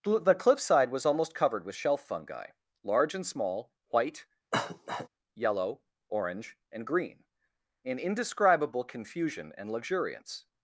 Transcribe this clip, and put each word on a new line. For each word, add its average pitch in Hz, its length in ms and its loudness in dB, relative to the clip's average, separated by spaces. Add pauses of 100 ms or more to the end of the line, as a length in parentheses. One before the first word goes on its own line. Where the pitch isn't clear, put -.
The 190 320 4
cliffside 180 540 4
was 127 160 -4
almost 156 300 2
covered 113 280 0
with 98 120 -8
shelf - 260 0
fungi, 78 460 -10 (360)
large 123 300 2
and 185 120 -6
small, 107 460 -4 (180)
white, 120 360 0 (1080)
yellow, 107 500 -2 (260)
orange, 98 480 -6 (120)
and 113 160 -12
green, 156 380 -4 (640)
in 127 120 -6
indescribable 170 840 2
confusion 120 760 -8
and 104 140 -10
luxuriance. 117 760 -6 (160)